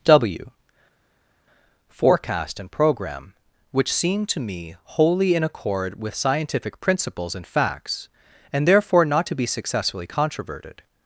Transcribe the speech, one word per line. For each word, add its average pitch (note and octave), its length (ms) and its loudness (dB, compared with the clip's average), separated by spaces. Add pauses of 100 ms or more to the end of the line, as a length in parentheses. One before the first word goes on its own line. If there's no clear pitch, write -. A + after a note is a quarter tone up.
W. B2 440 4 (1400)
forecast G#2 720 0
and F#2 100 -12
program, F#2+ 640 -2 (380)
which C3 220 0
seem G3+ 320 -2
to - 140 -4
me F2 440 -6
wholly F3+ 520 4
in D#3+ 80 0
accord F#2+ 560 -4
with G#2+ 160 -6
scientific C3+ 640 -2
principles F2+ 540 -2
and F2 140 -10
facts, - 600 -4 (440)
and C#3+ 160 0
therefore F3+ 380 6
not D3+ 220 0
to D#3+ 80 -4
be C3 100 -2
successfully G2+ 600 -4
controverted. E2 760 -6 (240)